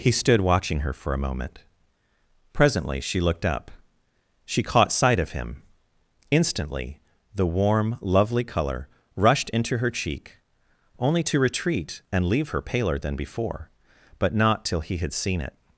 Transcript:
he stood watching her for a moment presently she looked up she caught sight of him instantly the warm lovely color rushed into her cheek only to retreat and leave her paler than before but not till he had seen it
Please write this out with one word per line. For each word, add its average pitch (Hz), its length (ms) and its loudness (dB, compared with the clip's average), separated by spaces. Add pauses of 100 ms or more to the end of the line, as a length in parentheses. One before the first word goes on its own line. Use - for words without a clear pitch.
he 131 100 4
stood 113 300 4
watching 90 380 2
her 71 140 -2
for 71 200 -6
a 67 60 -2
moment 65 440 -6 (880)
presently 85 480 2
she - 200 -2
looked 85 240 0
up 73 240 -2 (760)
she - 160 0
caught - 280 4
sight 123 280 2
of 80 140 -4
him 62 280 -8 (680)
instantly 71 680 -2 (380)
the 95 100 2
warm 104 560 2
lovely 107 420 2
color 69 440 -4 (280)
rushed 113 360 2
into 117 260 -2
her 120 140 -2
cheek - 480 -8 (600)
only 160 240 0
to 147 160 0
retreat 127 640 -2 (100)
and 90 140 2
leave 139 240 0
her 71 100 -2
paler 95 360 -2
than 71 200 -4
before - 540 -6 (500)
but 90 120 2
not 110 320 2
till 85 160 -2
he 87 180 -6
had 80 140 -4
seen 92 280 -2
it - 140 -8 (240)